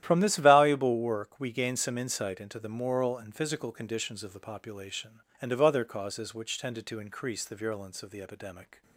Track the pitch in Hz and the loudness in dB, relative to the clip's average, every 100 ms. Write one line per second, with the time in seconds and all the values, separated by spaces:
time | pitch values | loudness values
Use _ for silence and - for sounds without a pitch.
0 | - 175 208 190 143 143 147 139 131 117 | 4 4 4 6 10 10 10 4 2 2
1 | 117 107 101 - 131 120 123 127 - 120 | 0 -4 -6 -8 -6 -2 -2 -2 -2 -2
2 | 127 - 101 92 101 110 107 113 123 127 | -4 -2 -4 -4 -10 -10 -8 -4 0 2
3 | 127 123 110 - 156 147 123 - 110 113 | 2 -2 -10 -6 -4 -2 -6 -8 -6 -4
4 | - 104 104 98 - 104 117 101 98 - | -4 -8 -12 -12 -12 -12 -12 -12 -10 -10
5 | 110 113 _ _ 123 123 151 143 113 107 | -12 -20 _ _ -4 6 6 6 -2 -4
6 | 101 107 107 113 113 - 131 113 107 110 | -6 -6 -8 -8 -8 -6 -6 -8 -8 -10
7 | 104 - 135 104 - 101 110 104 95 92 | -10 -8 -6 -6 -8 -6 -4 -4 -10 -14
8 | 101 101 95 98 98 90 92 - _ | -12 -12 -12 -12 -12 -12 -20 -20 _